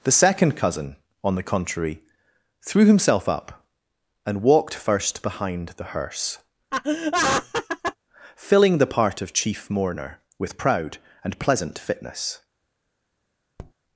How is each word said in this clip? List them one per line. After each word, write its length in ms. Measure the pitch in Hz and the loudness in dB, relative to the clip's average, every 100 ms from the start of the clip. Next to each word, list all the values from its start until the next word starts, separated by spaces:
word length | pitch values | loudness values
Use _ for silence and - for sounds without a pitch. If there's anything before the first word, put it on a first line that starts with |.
The 80 | - | 2
second 420 | - 180 190 165 - | 4 4 6 2 2
cousin, 380 | 92 76 71 67 _ _ | -2 -2 -10 -14 _ _
on 120 | 101 | -2
the 80 | 92 | -2
contrary, 580 | - 98 90 - 82 80 _ _ _ _ _ _ | -2 -2 -2 -4 -4 -6 _ _ _ _ _ _
threw 200 | - 196 | -2 6
himself 440 | 214 208 - 104 - | 6 6 4 2 0
up 340 | 78 - - _ _ _ _ _ _ | -4 -8 -20 _ _ _ _ _ _
and 160 | - 101 | -6 0
walked 320 | 113 151 - | 4 4 2
first 480 | - - 98 - - | -6 0 0 0 -4
behind 480 | 101 - 98 87 85 - | -8 -6 -6 -6 -8 -12
the 60 | |
hearse, 560 | - 82 67 - - - _ _ _ 254 285 311 320 349 269 269 - 466 - 330 - - _ _ - | -8 -8 -8 -8 -10 -10 _ _ _ -6 -4 -4 -2 0 0 0 -2 -8 -8 -8 -8 -10 _ _ -20
filling 440 | - - 202 202 170 | -20 2 4 4 4
the 80 | 127 | 2
part 340 | - 107 - | 2 0 -2
of 140 | 92 | -6
chief 360 | - 110 104 - | -4 -4 -6 -4
mourner 520 | 101 95 80 69 - _ _ | -2 -2 -4 -10 -16 _ _
with 180 | 95 | -8
proud 440 | - 139 101 76 - _ _ | -2 0 0 -4 -10 _ _
and 140 | 92 - | -8 -2
pleasant 400 | - 131 82 - | 0 0 -2 -8
fitness. 600 | - - 62 - - - _ _ _ _ _ _ _ _ _ _ _ - - _ _ | -6 -6 -6 -10 -10 -10 _ _ _ _ _ _ _ _ _ _ _ -20 -20 _ _